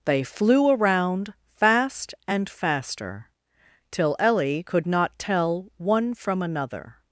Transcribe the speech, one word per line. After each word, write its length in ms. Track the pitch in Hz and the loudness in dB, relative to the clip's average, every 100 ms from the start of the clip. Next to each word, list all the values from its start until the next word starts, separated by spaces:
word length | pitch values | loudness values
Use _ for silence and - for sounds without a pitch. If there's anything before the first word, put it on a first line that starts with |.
They 180 | - 139 | 0 0
flew 480 | 131 - 208 269 285 | -2 0 4 4 4
around 640 | 254 208 185 180 185 202 - _ | 4 2 2 0 -2 -6 -14 _
fast 680 | _ 214 226 269 - - - - | _ 4 4 0 -6 -14 -12 -4
and 220 | 196 196 | -2 -2
faster, 800 | - 170 143 - - 98 101 - _ _ _ _ _ _ | -4 -2 -2 -4 -10 -10 -10 -16 _ _ _ _ _ _
till 240 | - 156 - | 0 0 2
Ellie 460 | 220 220 139 151 | 2 2 0 -4
could 260 | 175 175 170 | -2 -2 0
not 320 | 180 175 - | 0 0 -4
tell 540 | - 190 165 175 190 _ | -2 0 0 -2 -8 _
one 380 | 175 220 240 | 0 0 0
from 260 | 240 - 185 | -4 -4 -2
another. 580 | 170 160 135 90 - - _ | -2 -4 -6 -8 -12 -20 _